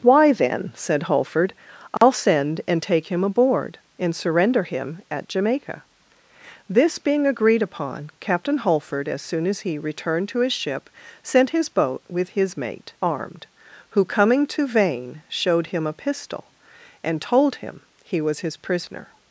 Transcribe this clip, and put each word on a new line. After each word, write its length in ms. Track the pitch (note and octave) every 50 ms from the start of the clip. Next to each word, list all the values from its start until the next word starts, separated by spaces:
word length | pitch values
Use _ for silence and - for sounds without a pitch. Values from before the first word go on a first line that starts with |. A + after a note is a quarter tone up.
"Why 320 | - A#3+ C4 D4 D#4 D4+ B3+
then," 380 | - C#3 B2 A2+ A#2 - - -
said 280 | - - - D#3 C#3+ E3
Holford, 500 | - D#3 C3+ C3+ - - D#3+ F3+ F#3+ - _ - - - - - - -
"I'll 180 | - A3+ B3+
send 500 | B3+ - - G#3 E3 C#3+ C#3 D3 D#3+ E3 -
and 140 | - F3 E3
take 260 | - - F3+ E3 D#3
him 160 | - F3 F3 F#3+
aboard, 540 | G3+ F#3+ A#3 B3 C4+ A3+ D3 - - E3+ - _ _ _ -
and 160 | F#3 E3+ E3+
surrender 480 | - - F3+ D#3+ E3+ F3+ A#3+ B3+ A#3 F3
him 400 | - F3 C3 B2 B2+ D#3+ F3+ - _
at 180 | D3+ C#3+ - -
Jamaica." 540 | - F#3+ G3 G#3+ B3+ C#4+ _ - - - - _ _ _ _ _ _ _ _ _ _ - - - - - _
This 300 | - F3+ A3 D4+ E4 -
being 300 | - _ C#4+ D4 D4 C#4+
agreed 340 | C#4 B3+ - G#3+ A3 A3+ A3+
upon, 480 | G#3+ F3+ - - D3+ C3+ - A#2 D3 D3+ _ _
Captain 380 | - - F#3 F3 _ C#4+ C#4+
Holford, 500 | C4+ A3 G3+ D#3+ D3 - - D3 C#3 C#3
as 140 | D3+ C#3 C#3
soon 240 | - - F3+ D#3+ E3
as 140 | F#3 G3+ -
he 180 | - G3 D#3
returned 500 | D3 D#3 D3+ D3+ - - E3+ D#3+ E3+ G3 G#3
to 100 | - A#3+
his 140 | A#3+ C4 B3
ship, 360 | - - D3+ C3 C#3 _ - _ - - - - -
sent 300 | _ - - B3+ C4 B3+
his 180 | - E4 D#4 -
boat 340 | _ G3 D3+ C3 C3 - _
with 220 | - F3 F3 F#3 -
his 280 | - G3+ F#3+ F#3+ F#3
mate, 360 | D#3 B2+ G#2+ - - _ - _ _
armed, 440 | F#3+ F3 D3+ - - - - - - _ _ _ - - - - - _
who 140 | - G#3+ F#3+
coming 440 | - - A3+ G3+ A3 B3 C#4+ D4
to 200 | C#4+ - - C#4+
Vane, 540 | C4 A3+ A3+ G3+ F3 C3+ B2 B2+ B2 C3+ D3+ _
showed 400 | _ - - - F#3 E3+ E3+ D#3+
him 180 | - - E3 D#3
a 80 | D#3 D#3
pistol, 580 | - - C#4 C#4+ - - - - - - _ _ _ _ _ - - - - - _ -
and 180 | - E3 D#3
told 340 | - - B3 B3+ D4 C#4 -
him 260 | - - - D3 C#3 _ _ _ _ _
he 180 | - - D#3+
was 180 | D3+ D3+ D3+ -
his 180 | - D#3+ -
prisoner. 540 | - - - F3+ F3 - - - - - - _ _ _ _